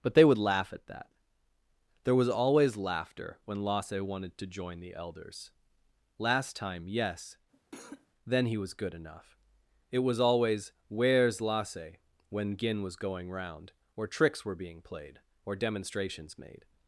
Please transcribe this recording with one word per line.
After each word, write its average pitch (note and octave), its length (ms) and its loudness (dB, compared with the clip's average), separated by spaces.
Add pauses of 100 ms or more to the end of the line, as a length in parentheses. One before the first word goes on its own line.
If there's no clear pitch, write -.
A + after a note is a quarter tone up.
But - 120 0
they D#3+ 120 12
would C3+ 120 8
laugh G2 360 2
at - 140 -16
that. - 200 -12 (960)
There B2+ 120 4
was B2 140 4
always C3 460 4
laughter E2 720 -6
when G2+ 180 -4
Lasse G2+ 300 -2
wanted F#2+ 440 -6
to G2 100 -8
join F2+ 320 -10
the F2+ 160 -14
elders. - 560 -12 (680)
Last A#2+ 380 0
time, F2+ 320 -6
yes, G2+ 500 -4 (880)
then B2 200 2
he A2+ 100 0
was G2 160 -4
good F#2 220 -6
enough. D#2+ 420 -16 (560)
It B2 60 0
was B2+ 200 2
always A#2+ 540 4 (160)
"Where's B2 520 4
Lasse?" G#2 580 -4 (320)
when G2+ 260 -2
gin A2 260 -2
was F#2 140 -6
going F#2 340 -6
round, F2+ 440 -10 (220)
or G#2+ 120 -4
tricks - 380 2
were G2 80 -4
being E2+ 260 -10
played, D2 400 -14 (240)
or G2+ 100 -4
demonstrations G2 840 -4
made. - 260 -20 (240)